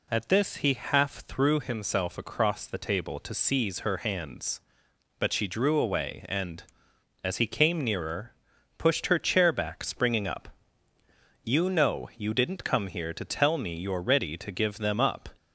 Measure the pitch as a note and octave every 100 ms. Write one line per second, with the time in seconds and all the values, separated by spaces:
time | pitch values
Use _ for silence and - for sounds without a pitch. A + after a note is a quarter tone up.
0 | _ A#2 - G3 G3+ - C#3+ B2+ - C#3+
1 | C#3+ - - - C#3 D3+ - A2+ G#2 G#2
2 | F2+ - - - G#2+ G2+ - F#2+ - G2
3 | D#2+ D2+ - G#2+ - C3+ G#2+ F#2 G#2+ F#2+
4 | A2+ F#2+ D2+ - - - _ _ _ _
5 | _ _ G#2 - G2 G#2+ C#3 D#3 A2+ E2+
6 | D2 - - G2 F2+ D#2+ - _ _ _
7 | _ _ F#2 - A2+ - D#3 E3+ B2 G2
8 | D#2+ E2+ A#2 _ _ _ _ _ E3 -
9 | - F3 - F#3+ F3 A#2+ D#2 - - -
10 | A#2+ A#2 G2 B1+ - - _ _ _ _
11 | _ _ _ _ A2+ C#3+ F#3 F3+ C3 D2
12 | B1+ - G#2+ A2+ C3 F#3 - A#2+ G2 F#2
13 | E2 E2+ G2+ - D3 D#3+ G2 E2 F#2+ F#2
14 | F#2 C#3 D#2 E2 - F#2 G#2+ G#2 G#2 G#2
15 | B2+ - - - _